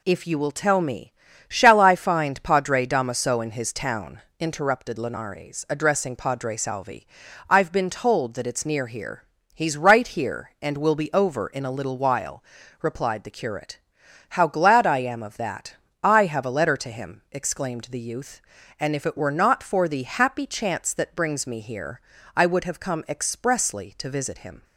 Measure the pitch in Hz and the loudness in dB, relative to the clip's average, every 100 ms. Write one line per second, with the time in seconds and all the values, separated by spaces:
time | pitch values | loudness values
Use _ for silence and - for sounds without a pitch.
0 | - 175 170 156 147 - 202 190 160 101 | 0 -2 -2 -4 -4 -2 2 2 0 -6
1 | - _ _ - _ - 247 214 190 180 | -12 _ _ -20 _ 6 8 10 8 6
2 | - 170 147 131 - 147 139 131 127 139 | 2 0 0 -4 2 2 4 0 2 0
3 | 127 120 143 120 113 117 113 - 139 110 | 0 -2 0 0 -2 -6 -6 -4 -4 -4
4 | 80 - _ _ 165 151 139 127 - 110 | -6 -16 _ _ -8 -2 -2 -2 -6 -6
5 | 117 113 110 87 - - - 143 151 143 | -6 -6 -10 -12 -14 -14 -8 0 0 0
6 | 135 123 143 123 117 107 - 104 95 - | -4 -4 -4 -2 -4 -4 -6 -6 -10 -16
7 | _ - - - - 190 175 190 185 - | _ -20 -20 -20 4 4 4 0 -2 0
8 | 247 202 120 120 120 120 151 147 123 113 | 0 2 0 -6 -6 -6 -4 -4 -4 -8
9 | 65 53 _ _ _ - 160 147 180 226 | -10 -12 _ _ _ -6 -4 2 6 6
10 | 240 - 120 64 - _ 147 143 156 151 | 4 -4 -4 -4 -12 _ -6 0 0 0
11 | 156 190 196 131 92 135 135 135 135 127 | 0 2 0 -2 -6 -6 -6 -4 -6 0
12 | 135 123 80 69 _ - - _ 156 - | 0 0 -4 -14 _ -20 -20 _ -6 -2
13 | 123 107 107 - 123 98 - - _ _ | -2 -2 -8 -10 -8 -8 -12 -20 _ _
14 | _ - _ - 165 151 185 233 202 135 | _ -20 _ 0 0 6 6 6 6 0
15 | 123 117 107 - 110 98 - - _ _ | -2 -6 -10 -8 -8 -8 -14 -20 _ _
16 | 190 214 190 151 123 135 165 139 127 117 | 4 4 4 0 -2 0 2 0 -4 -12
17 | 87 101 _ 139 - - 131 120 113 123 | -14 -16 _ -8 -8 -4 -6 -6 -10 -10
18 | 117 117 135 - _ - - _ 151 147 | -8 -10 -12 -20 _ -20 -20 _ -2 0
19 | 156 139 147 147 214 254 - 196 170 143 | -4 -2 -2 2 2 2 0 0 0 -2
20 | 123 - 262 - 277 - 202 156 - - | -6 0 0 0 -8 -4 -4 -2 -4 -4
21 | 156 - 160 143 - 113 107 107 73 120 | -4 -2 -4 -4 -6 -8 -10 -10 -10 -12
22 | _ - - - 175 180 180 160 190 165 | _ -20 -6 2 2 2 -2 -8 -6 -6
23 | - 147 - - 240 247 - 104 92 - | -6 -6 -6 -2 0 0 -2 -6 -12 -12
24 | 135 139 127 85 92 - _ | -6 -6 -6 -10 -16 -18 _